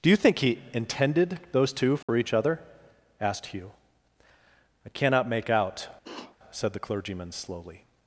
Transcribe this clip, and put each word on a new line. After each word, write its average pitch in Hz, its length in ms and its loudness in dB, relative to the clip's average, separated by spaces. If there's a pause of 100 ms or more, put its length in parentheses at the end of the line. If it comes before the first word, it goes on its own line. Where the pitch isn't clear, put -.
Do 165 80 4
you 196 60 10
think 196 240 4
he 123 200 2 (140)
intended 151 640 0 (120)
those 131 220 2
two 131 220 2
for 117 220 -2
each 120 160 0
other?" 143 260 2 (600)
asked 101 280 -4
Hugh." 92 260 -12 (1120)
I - 40 -16
cannot 131 380 2
make 113 200 -2
out," 107 420 0 (600)
said 104 220 -4
the 104 80 -8
clergyman, 90 500 -6
slowly. 85 540 -12 (220)